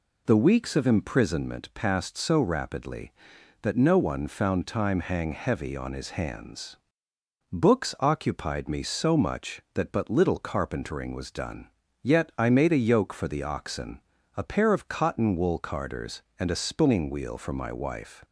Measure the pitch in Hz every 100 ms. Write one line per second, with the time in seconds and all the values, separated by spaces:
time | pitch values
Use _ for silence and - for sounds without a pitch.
0 | _ _ - 110 143 233 - 160 127 107
1 | - 135 104 80 64 60 - - 104 95
2 | - - - 160 101 78 65 65 64 58
3 | - _ - - - _ 110 117 143 185
4 | 95 69 73 - 98 92 - 117 101 92
5 | - 90 80 - - 95 67 67 65 67
6 | - - 78 55 55 - - - _ _
7 | _ _ _ _ _ 90 165 240 - -
8 | 139 156 - 87 78 73 71 73 69 -
9 | 160 160 82 64 - - _ - 87 104
10 | 92 120 185 82 - 107 82 76 - 73
11 | 64 64 64 - 62 55 55 _ _ _
12 | 117 165 160 - 117 127 165 156 113 117
13 | 92 - 78 73 69 69 - - 58 62
14 | _ _ _ - - - 220 190 - -
15 | 160 - 110 85 87 82 - 78 69 62
16 | 57 - _ _ 87 85 - - 151 104
17 | 73 71 62 58 - 67 58 60 69 57
18 | 53 - -